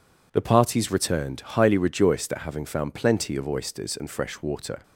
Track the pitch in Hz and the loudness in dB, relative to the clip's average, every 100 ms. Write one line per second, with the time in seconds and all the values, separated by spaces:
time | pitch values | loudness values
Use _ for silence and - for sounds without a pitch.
0 | _ _ _ - - 117 120 123 107 95 | _ _ _ -2 4 4 6 0 0 -2
1 | - 85 69 67 - - 110 98 87 - | 0 -2 -2 -8 -4 4 4 4 0 4
2 | 98 69 - - 80 73 73 80 73 - | 4 4 -4 -6 -6 -8 -6 -4 -4 0
3 | 117 110 - 69 69 69 - - - - | 2 2 0 -4 -2 -4 -6 -10 -8 -8
4 | 73 - 67 - 76 71 - 50 _ | -8 -6 -6 -6 -6 -6 -8 -10 _